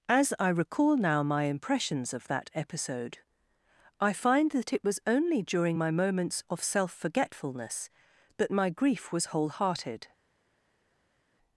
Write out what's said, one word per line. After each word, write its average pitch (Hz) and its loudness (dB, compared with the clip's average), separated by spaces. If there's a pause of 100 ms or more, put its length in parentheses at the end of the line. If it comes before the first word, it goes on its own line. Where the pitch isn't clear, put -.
As 269 4
I 190 4
recall 285 4
now 156 4
my 147 2
impressions 143 -2
of 123 -10
that 135 -4
episode 139 -6 (800)
I 202 2
find 277 4
that 247 -2
it - -2
was 202 0
only 277 2
during 170 0
my 160 2
moments 185 0
of 175 -4
self 190 0
forgetfulness 135 -4 (480)
that - 0
my 190 0
grief 247 0
was 170 -2
wholehearted. 151 -4 (1500)